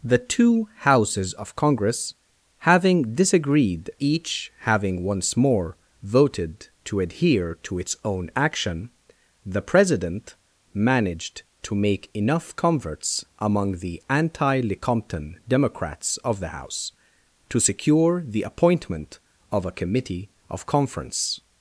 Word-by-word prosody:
The 125 -1 +4
two 225 - +3
Houses 105 -8 +3
of 105 0 -13
Congress 130 -8 +1 0.4
having 175 - +5
disagreed 145 - +3
each 155 +3 -1
having 100 -5 0
once 95 -1 -1
more 120 -10 +2 0.2
voted 100 - +1 0.2
to 100 - -3
adhere 90 - 0
to 90 - -6
its 90 - -3
own 95 -6 -4
action, 85 +8 -1 0.6
the 100 +1 -3
President 145 - +2 0.4
managed 105 -6 0 0.2
to - - -6
make 100 -1 0
enough 155 +11 -1
converts 150 - -1
among 100 -3 -1
the 85 -2 -9
anti 140 -2 +2
Lecompton 105 -7 -3
Democrats 130 -1 0
of - - -2
the - - -7
House - - -7 0.6
to - - +1
secure 160 - +4
the 110 -2 -3
appointment 125 - 0 0.3
of - - -1
a - - -5
committee 95 -3 -4 0.2
of - - -9
conference. 140 -3 -1
110 Hz, 115 wpm, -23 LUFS, 95-150 Hz, 0.6 s, having